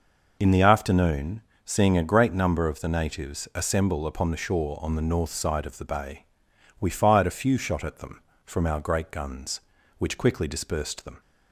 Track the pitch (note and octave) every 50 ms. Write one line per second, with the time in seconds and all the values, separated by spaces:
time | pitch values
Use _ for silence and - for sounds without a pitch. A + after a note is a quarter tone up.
0 | _ _ _ _ _ _ _ _ G2+ F#2+ F#2+ F#2 F#2 G2+ G#2+ A2 - - F#2+ F2+
1 | F2+ E2+ D#2 C#2 C#2+ D#2+ G#2 A2+ _ _ _ _ _ - - - G2+ F#2+ F#2 F2
2 | D#2+ D#2+ G2+ A2 A#2+ A2+ - F#2+ F#2 F2+ F2 E2 E2 D#2+ D2 - - E2 E2 E2+
3 | D#2+ D2 - - C#2 C#2 D2+ - - - _ - G2 - - G2 F#2+ F#2+ F2 D2
4 | D#2 D#2 - - F#2 E2 D#2+ - - - G2 E2+ D2+ D2 D2 - - D#2+ D#2+ D#2
5 | D#2 D#2+ E2+ E2+ E2 D#2 - - - E2+ D#2 D#2 D2 D2 - - - - D2+ D2
6 | C#2+ C#2 C#2+ - _ _ _ _ _ _ _ _ _ _ _ _ G#2+ F2 - -
7 | A2+ G#2+ G#2+ G2+ F2+ F2 - - - C3 C3+ A#2 - - E2+ D2+ - D#2 - -
8 | - - - - _ _ _ _ _ - - F#2 E2+ D#2+ D#2 D2+ D2 - E2 D#2+
9 | D#2+ _ - D#2+ C#2+ C#2 B1+ C2 C2+ - - - _ _ _ _ _ _ _ _
10 | - - - - - B2 - - F2 C#2+ D2+ - - - F2+ D#2 C#2+ - - -
11 | - - B1+ - _ _ _ _ _ _